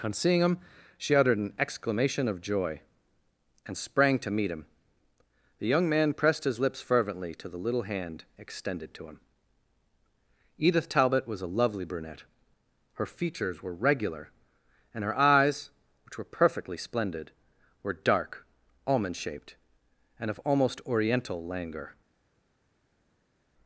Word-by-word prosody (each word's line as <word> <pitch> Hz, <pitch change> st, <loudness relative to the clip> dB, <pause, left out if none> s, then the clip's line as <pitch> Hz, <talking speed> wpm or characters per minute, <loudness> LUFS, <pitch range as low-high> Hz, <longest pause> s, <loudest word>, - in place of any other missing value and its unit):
On 110 Hz, -1 st, -3 dB
seeing 175 Hz, -, +3 dB
him, 175 Hz, 0 st, +3 dB, 0.4 s
she 145 Hz, -, +2 dB
uttered 130 Hz, -5 st, +6 dB
an 105 Hz, -1 st, -4 dB
exclamation 135 Hz, 0 st, 0 dB
of 100 Hz, -5 st, -3 dB
joy, 95 Hz, -5 st, -2 dB, 0.8 s
and -, -, -8 dB
sprang 135 Hz, -1 st, +3 dB
to 105 Hz, -, -6 dB
meet 105 Hz, -2 st, 0 dB
him. 80 Hz, -3 st, -9 dB, 0.9 s
The -, -, -4 dB
young 160 Hz, +8 st, +4 dB
man 155 Hz, -1 st, +3 dB
pressed 155 Hz, +1 st, +2 dB
his 130 Hz, -4 st, -1 dB
lips 135 Hz, 0 st, 0 dB
fervently 100 Hz, -9 st, 0 dB
to 95 Hz, -, -12 dB
the 90 Hz, -1 st, -11 dB
little 120 Hz, +6 st, -1 dB
hand 95 Hz, -6 st, -7 dB
extended -, -, -8 dB
to -, -, -13 dB
him. -, -, -18 dB, 1.4 s
Edith 165 Hz, 0 st, +3 dB
Talbot 130 Hz, -3 st, +3 dB
was 105 Hz, -4 st, -6 dB
a -, -, -4 dB
lovely 105 Hz, +1 st, 0 dB
brunette. 80 Hz, -4 st, -9 dB, 0.7 s
Her -, -, -3 dB
features 150 Hz, -, -5 dB
were 90 Hz, -, -7 dB
regular, 105 Hz, -, 0 dB, 0.6 s
and 110 Hz, -, -5 dB
her 110 Hz, -, -2 dB
eyes, 145 Hz, 0 st, +6 dB, 0.4 s
which -, -, -15 dB
were -, -, -6 dB
perfectly -, -, +1 dB
splendid, 95 Hz, -9 st, -5 dB, 0.5 s
were -, -, -3 dB
dark, -, -, 0 dB, 0.4 s
almond 105 Hz, -10 st, +1 dB
shaped, -, -, -9 dB, 0.6 s
and 110 Hz, -1 st, -4 dB
of 105 Hz, -, -7 dB
almost 140 Hz, -3 st, +1 dB
Oriental 115 Hz, -6 st, 0 dB
languor. 85 Hz, -3 st, -8 dB
115 Hz, 135 wpm, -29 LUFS, 95-140 Hz, 1.4 s, uttered